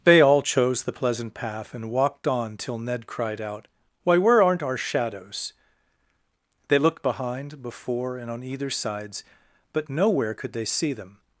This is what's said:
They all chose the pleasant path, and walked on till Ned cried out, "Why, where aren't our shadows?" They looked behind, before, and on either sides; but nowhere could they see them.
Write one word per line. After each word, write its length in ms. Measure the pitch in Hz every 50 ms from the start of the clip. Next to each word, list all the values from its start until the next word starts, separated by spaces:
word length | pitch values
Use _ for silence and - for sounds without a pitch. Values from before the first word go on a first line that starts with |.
| _
They 180 | 175 170 165
all 200 | 147 139 143 143
chose 440 | - - - 135 123 127 127 117 -
the 80 | -
pleasant 420 | 117 - 135 123 120 110 117 113 _
path, 400 | - - 113 107 110 110 - -
and 180 | 120 110 113
walked 340 | 117 127 135 139 - _ -
on 300 | 147 131 123 117 110 107
till 220 | 107 - - 123
Ned 280 | 113 117 123 123 120 113
cried 360 | - - - 120 110 107 107
out, 260 | 110 104 104 107 _ _ _ _ _ _ _ _ _
"Why, 140 | 180 175
where 240 | 175 185 226 240 226
aren't 220 | 190 180 180 175 156
our 140 | 131 131
shadows?" 760 | 120 - - - 139 120 113 104 98 95 101 - - - - _ _ _ _ _ _ _ _ _ _ _ _ _ _ _ _ _ _ _ _ _ _ _ -
They 80 | 143
looked 240 | 143 143 160 160 -
behind, 600 | - 131 113 98 127 123 123 131 143 143 151 143
before, 560 | 123 123 - - - - 123 120 127 127 127
and 120 | 127 120 117
on 140 | 117 120 127
either 260 | 131 135 131 139 135
sides; 540 | 123 - - 113 104 104 107 104 104 - - _ _ _ _ _ _ _ _ _ -
but 180 | 156 151 -
nowhere 440 | 135 151 185 226 190 139 117 107
could 200 | 107 - - 120
they 120 | - 117 110
see 280 | - - - 165 151
them. 260 | 135 110 95 92 101 _ _ _ _ _